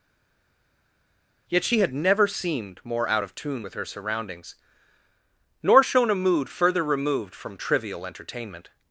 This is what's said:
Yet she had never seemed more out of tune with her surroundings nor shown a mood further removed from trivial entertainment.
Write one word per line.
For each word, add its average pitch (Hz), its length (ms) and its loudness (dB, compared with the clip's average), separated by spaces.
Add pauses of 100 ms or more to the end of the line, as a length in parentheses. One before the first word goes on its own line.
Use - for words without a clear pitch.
(1500)
Yet 175 140 2
she 233 160 2
had 147 140 2
never 190 340 4
seemed 120 560 -4
more 117 240 -2
out 107 160 2
of 98 120 -8
tune 135 300 -6
with 98 120 -10
her 104 120 -6
surroundings 101 680 -6 (1080)
nor 233 160 10
shown 254 300 4
a 202 60 2
mood 180 340 2
further 175 340 2
removed 139 520 -2
from 104 200 -10
trivial 101 480 -2
entertainment. 92 680 -12 (180)